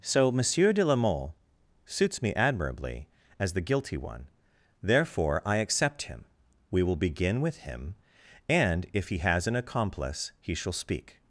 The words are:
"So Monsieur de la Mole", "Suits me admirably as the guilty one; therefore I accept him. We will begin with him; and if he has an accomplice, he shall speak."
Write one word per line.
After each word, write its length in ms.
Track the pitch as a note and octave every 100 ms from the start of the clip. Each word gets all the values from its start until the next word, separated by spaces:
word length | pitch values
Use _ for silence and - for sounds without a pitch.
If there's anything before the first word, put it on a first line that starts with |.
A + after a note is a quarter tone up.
"So 300 | - C#3 C3
Monsieur 420 | B2+ B2 - G3
de 100 | G#3
la 120 | E3+
Mole", 400 | B2+ A2+ D2+ C2+ - _ _ _ _
"Suits 380 | - - G3 -
me 100 | A2+
admirably 720 | - C3 A2 C#2+ B1 C2 A#1+ C#2+ _ _ -
as 140 | F#2+
the 80 | F2+
guilty 360 | E2+ C#3 - C#2+
one; 300 | B1 A1+ C2+ _ _ _ _ _
therefore 640 | F#2 B2+ E3 - D#2 D#2
I 120 | G#2 G#2+
accept 460 | G#2+ - C#3+ -
him. 220 | - - - _ _ _ _
We 120 | F#2
will 120 | F2+
begin 440 | E2+ F2+ E2+ F2+ A#2
with 180 | D#3+ -
him; 380 | - B1 C#2+ G2 _ _ - - -
and 380 | E3 G#2+ E2+ -
if 160 | G2+ F2
he 100 | F#2
has 260 | F2 F2
an 100 | A2
accomplice, 760 | A#2+ A#2+ B2 G2+ - C2+ C#2+ - _
he 140 | -
shall 180 | E2 F#2+
speak." 460 | - - F2+ - _ _